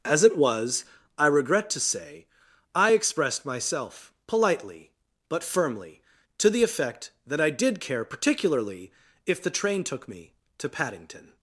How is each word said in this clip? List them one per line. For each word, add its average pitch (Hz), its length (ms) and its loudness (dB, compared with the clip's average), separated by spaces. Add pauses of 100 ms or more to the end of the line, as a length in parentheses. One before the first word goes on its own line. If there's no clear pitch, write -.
As 151 200 2
it 220 140 8
was, 120 480 0 (320)
I 147 100 4
regret 147 440 2
to - 80 -6
say, 165 460 -6 (480)
I 202 180 4
expressed 160 560 0
myself 127 680 -8 (140)
politely, 143 640 -2 (360)
but 165 160 -4
firmly, 110 580 -4 (360)
to 214 120 6
the 233 120 2
effect - 500 -2 (140)
that 143 140 -4
I 156 100 2
did 202 300 0
care 120 240 -4
particularly 117 880 -2 (340)
if 180 160 -2
the 180 80 -2
train 202 340 -2
took - 240 -8
me 90 260 -16 (240)
to - 100 -6
Paddington. 101 640 -8 (100)